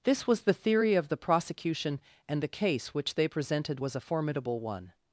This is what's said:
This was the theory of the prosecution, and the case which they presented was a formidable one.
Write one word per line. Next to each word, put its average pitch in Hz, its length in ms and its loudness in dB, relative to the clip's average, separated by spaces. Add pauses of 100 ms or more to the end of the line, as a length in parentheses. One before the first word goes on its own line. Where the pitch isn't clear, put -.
This 269 220 2
was 233 160 4
the 196 120 4
theory 220 420 2
of 156 140 2
the 147 80 -2
prosecution, 165 840 0 (260)
and 147 140 -2
the 151 60 -2
case 160 440 -2
which - 220 -4
they 160 140 2
presented 151 560 -2
was 131 180 -4
a 127 60 -4
formidable 143 600 -2
one. 98 340 -6 (180)